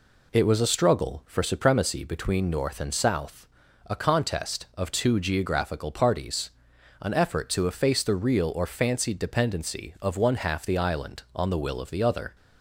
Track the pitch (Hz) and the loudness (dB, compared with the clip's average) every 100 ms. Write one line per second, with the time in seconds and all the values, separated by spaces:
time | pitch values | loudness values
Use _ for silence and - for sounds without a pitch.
0 | _ _ _ 117 104 110 117 - 175 160 | _ _ _ 4 4 4 2 4 4 4
1 | - 69 - - - - 131 131 90 69 | 0 -6 -4 -4 -2 2 4 4 0 -4
2 | 69 98 - 95 92 78 69 - 73 - | -8 -6 0 0 2 0 -2 -6 -6 0
3 | 113 82 73 - - _ _ _ - 104 | 0 0 -6 -16 -20 _ _ _ -8 -2
4 | - 160 135 - - - - - 92 - | 2 2 0 -4 -4 -8 -10 -6 -4 2
5 | 123 110 90 95 87 76 - 78 78 - | 2 2 2 0 2 0 -2 -6 -6 2
6 | 123 95 62 - - _ _ _ - - | 2 2 -4 -6 -8 _ _ _ -20 -8
7 | 196 185 170 78 - - 87 - 135 131 | -2 0 0 -2 -2 0 0 2 0 2
8 | - 95 120 117 82 - 90 - 120 123 | 0 0 2 2 0 -2 -4 -2 -2 0
9 | - 90 92 - 120 90 - - - - | -2 -4 -2 0 0 0 -6 -8 -12 -6
10 | 98 92 117 131 85 78 - 90 90 87 | -4 2 2 2 -2 -2 0 0 2 -2
11 | - - - - 92 87 69 64 64 87 | -6 -14 -12 -4 0 0 -2 -4 -6 0
12 | 117 - - _ _ _ | 0 0 -8 _ _ _